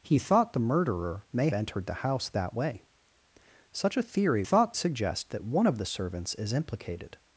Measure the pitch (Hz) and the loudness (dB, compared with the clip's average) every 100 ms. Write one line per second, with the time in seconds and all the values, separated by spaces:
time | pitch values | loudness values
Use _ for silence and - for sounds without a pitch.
0 | - 139 - 208 220 131 113 151 170 90 | 2 0 6 4 4 0 2 2 2 0
1 | 87 90 - 120 151 104 107 101 92 - | -2 -4 -4 0 2 0 -2 -4 -6 -4
2 | 135 135 - 104 90 113 147 107 _ _ | -2 -2 -2 -4 -2 -2 -4 -6 _ _
3 | _ _ _ _ _ - _ - 196 254 | _ _ _ _ _ -20 _ -2 0 0
4 | 226 - 196 110 95 196 233 - 175 127 | -2 2 4 4 4 4 4 0 -2 0
5 | 98 85 - 117 98 143 214 113 98 - | -2 -2 -6 -8 -2 2 2 2 -4 -4
6 | 92 87 85 - 107 127 160 113 - 85 | -4 -4 -6 -6 -2 -2 -2 -8 -8 -10
7 | - - _ | -10 -18 _